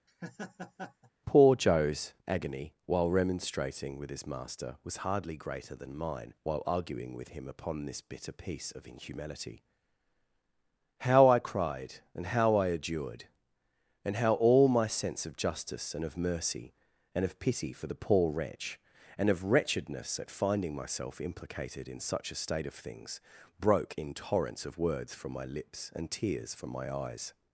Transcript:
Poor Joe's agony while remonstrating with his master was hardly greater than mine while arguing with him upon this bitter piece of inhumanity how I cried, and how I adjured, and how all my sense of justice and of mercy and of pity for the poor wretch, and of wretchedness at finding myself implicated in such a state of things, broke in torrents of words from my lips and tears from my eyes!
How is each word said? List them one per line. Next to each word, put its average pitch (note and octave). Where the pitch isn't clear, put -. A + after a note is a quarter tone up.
Poor C3+
Joe's D2+
agony D#2
while F2
remonstrating F2
with C#2+
his C#2
master B1+
was -
hardly F#2
greater C#2+
than C#2
mine C#2+
while D#2
arguing C#2+
with B1
him C2+
upon D2
this C2
bitter -
piece -
of -
inhumanity C2
how C3
I B2
cried, D2
and F2
how A2+
I F#2+
adjured, D2
and G#2
how A2+
all B2+
my A#2
sense -
of D2
justice -
and D#2
of D#2
mercy E2+
and F#2
of -
pity C#2
for -
the D2
poor F2+
wretch, -
and G2+
of F#2
wretchedness D#2
at -
finding G2
myself B1+
implicated C#2
in B1+
such -
a C#2
state D#2+
of C#2
things, -
broke G2
in D2
torrents C#2
of C#2
words D2
from C2+
my C2
lips -
and E2
tears C2+
from -
my C2
eyes! B1+